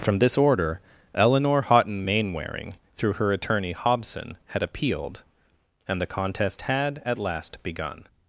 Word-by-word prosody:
From 105 -2 +2
this 125 +3 +4
order, 130 - +3 0.3
Eleanor 140 +4 +5
Houghton 105 -6 +4
Mainwaring, 95 -6 -2 0.2
through 105 - +1
her 105 -1 +1
attorney, 100 -2 -1
Hobson, 120 +4 -2
had - - -4
appealed, - - -3 0.6
and 95 -1 -2
the 90 - -1
contest 95 +1 -3
had 140 +2 -1
at 120 -1 -1
last 90 -6 -5
begun. - - -7
105 Hz, 140 wpm, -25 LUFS, 95-125 Hz, 0.6 s, Eleanor